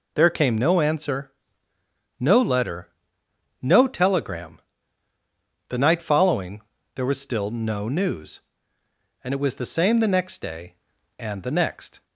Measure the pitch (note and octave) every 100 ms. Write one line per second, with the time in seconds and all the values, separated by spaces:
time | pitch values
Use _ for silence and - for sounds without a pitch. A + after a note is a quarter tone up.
0 | _ - E3 - C#3 A2 C3+ F#3 D3+ D#3
1 | - C3+ C3+ _ _ _ _ _ _ _
2 | _ _ B2+ A3+ G3+ B2+ G#2 F2 - _
3 | _ _ _ _ _ _ B2+ F#3+ G#3+ -
4 | F#3+ F#3 G#2 E2+ F2 F#2+ _ _ _ _
5 | _ _ _ _ _ _ _ B2 C#3+ E3+
6 | - D3+ F#3 A#2 F#2 G#2 _ _ _ -
7 | B2+ C3+ - A2+ G2+ A#2 A2 G#2 G#2+ D3+
8 | G3 E2+ D#2 - _ _ _ _ _ _
9 | _ _ B2+ C#3 C#3 - B2+ - F#3 A#3
10 | A3 F#3 F#3 - F2+ E2 F2 _ _ _
11 | _ - A2+ G2+ B2 D#3+ E3 - - -
12 | _